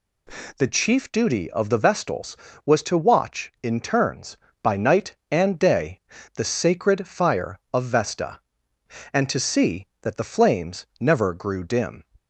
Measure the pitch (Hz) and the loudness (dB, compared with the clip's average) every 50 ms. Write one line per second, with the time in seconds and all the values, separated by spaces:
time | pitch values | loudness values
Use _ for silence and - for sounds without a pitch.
0 | _ _ _ _ _ - - - - - - _ 135 127 - - - 214 240 262 | _ _ _ _ _ -20 -18 -16 -16 -18 -2 _ -2 0 0 -2 0 2 2 0
1 | - - - 214 240 208 131 101 82 - - - 107 104 120 110 104 185 214 - | 0 -2 -2 0 0 2 0 0 -2 -2 -2 -2 0 0 0 4 4 2 2 2
2 | - - 69 - - - - - - - - - _ - 151 151 - - 175 170 | -6 -6 -8 -8 -8 -12 -16 -18 -20 -20 -20 -8 _ 2 2 2 2 0 -2 2
3 | 151 233 240 165 - 110 - - - - _ _ - 117 117 113 - - - 240 | 4 4 4 4 2 -4 -10 -14 -14 -14 _ _ -4 -4 -4 -4 -2 0 0 0
4 | 202 98 67 - - - - _ _ _ _ _ - 120 104 98 104 131 165 196 | 0 0 -2 -8 -16 -18 -20 _ _ _ _ _ -2 0 0 2 4 4 4 4
5 | - - - _ _ _ 147 160 190 196 190 151 185 180 127 95 78 78 92 _ | 2 -4 -20 _ _ _ 0 2 2 0 0 2 2 4 4 2 0 -4 -12 _
6 | _ _ - - - - _ - 113 - - - - 170 180 180 - 202 196 185 | _ _ -20 -20 -20 -14 _ -6 -6 -4 -4 0 2 0 0 2 2 2 2 2
7 | 190 - - - 180 165 123 92 87 82 95 - _ _ - 127 127 123 117 120 | -2 -14 -4 0 0 2 2 0 -2 -6 -10 -16 _ _ -4 -2 -2 0 0 0
8 | 104 - - - 80 67 - - _ _ _ _ _ _ _ _ _ _ - - | 0 -2 -6 -8 -8 -10 -10 -18 _ _ _ _ _ _ _ _ _ _ -20 -20
9 | - - - 139 139 131 - 135 - - - 277 269 117 85 90 - _ _ _ | -18 -2 -2 0 0 0 -2 -4 -4 0 0 2 2 2 0 -4 -12 _ _ _
10 | _ 113 - - 113 - - - 233 208 123 92 80 85 92 - - _ _ _ | _ -8 -6 -6 -8 -6 2 2 4 4 4 0 -4 -8 -10 -14 -16 _ _ _
11 | 117 139 165 120 107 92 87 90 - 101 98 92 87 85 117 120 113 69 57 - | 2 2 2 4 2 -2 -2 -4 -6 -4 -4 -4 -4 -2 -2 -2 -2 -4 -8 -16
12 | - _ _ _ _ | -20 _ _ _ _